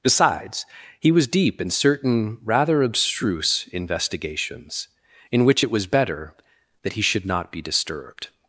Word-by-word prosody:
Besides, - - +3 0.3
he 160 - +5
was 165 -4 +4
deep 185 +10 +1
in 90 - -5
certain 120 -2 +1
rather 145 +7 +2
abstruse 120 -5 +1
investigations, 90 -3 -5 0.4
in 120 0 +4
which 135 +1 +5
it - - +1
was 105 -4 -1
better 80 - -1 0.5
that - - -4
he 105 - -5
should 100 -1 +2
not 90 -2 -3
be - - -9
disturbed. - - -4
115 Hz, 140 wpm, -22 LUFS, 95-140 Hz, 0.5 s, he